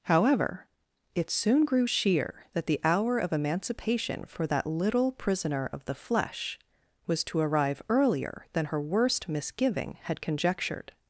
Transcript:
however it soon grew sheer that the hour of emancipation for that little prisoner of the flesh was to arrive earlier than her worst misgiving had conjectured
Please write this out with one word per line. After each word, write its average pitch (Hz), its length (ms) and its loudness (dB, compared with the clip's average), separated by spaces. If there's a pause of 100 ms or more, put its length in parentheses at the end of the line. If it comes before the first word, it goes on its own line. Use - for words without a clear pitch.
however 185 640 2 (460)
it 170 160 -2
soon 285 360 4
grew 254 220 2
sheer - 680 0
that 196 140 -4
the 151 180 0
hour 214 340 2
of 170 140 0
emancipation 175 920 -2
for - 220 -4
that 143 200 -2
little 214 440 0
prisoner 151 640 -2
of 143 120 -10
the 139 100 -4
flesh - 640 -4 (480)
was 165 180 -2
to - 140 -2
arrive 147 500 2
earlier 233 640 0
than 156 140 0
her 151 160 -2
worst 202 480 0
misgiving 160 760 -2
had - 180 -4
conjectured - 720 -2 (180)